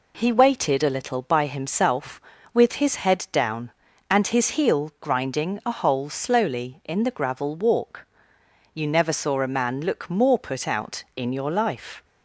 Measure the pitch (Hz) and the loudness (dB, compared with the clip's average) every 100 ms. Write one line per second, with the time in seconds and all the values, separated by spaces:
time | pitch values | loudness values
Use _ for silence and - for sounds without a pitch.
0 | _ - 240 233 269 262 - 139 147 131 | _ -2 0 6 6 4 0 2 2 -2
1 | - 127 127 156 147 135 135 - 180 127 | -4 -8 0 0 0 -4 -6 0 2 2
2 | - - - - - 240 240 - 285 - | -4 -20 -20 -20 -2 4 4 4 -2 0
3 | 190 185 - - 117 113 120 _ _ _ | 0 0 0 0 0 -2 -8 _ _ _
4 | _ 202 196 240 220 - 285 147 151 _ | _ 2 4 2 2 0 2 2 -2 _
5 | 151 127 135 139 165 202 - 139 160 135 | -2 -2 0 -4 -4 -4 -6 0 0 0
6 | 143 - - 240 196 123 123 127 - 180 | -2 -8 0 0 2 -4 -8 -12 -6 -2
7 | 240 - 131 127 143 160 226 151 - - | -2 -2 -4 -2 -6 0 0 0 -2 -16
8 | - _ _ _ _ _ _ - 151 160 | -20 _ _ _ _ _ _ -6 0 2
9 | 160 151 151 135 131 135 123 131 170 - | 2 -2 -2 0 0 -2 -2 -2 -4 -6
10 | - 180 262 247 - 131 - 110 117 - | -4 2 2 2 0 -6 -2 -4 -4 -12
11 | - - 123 131 139 180 220 120 - - | -12 -6 -4 -4 -2 -2 -2 -4 -12 -18
12 | _ _ | _ _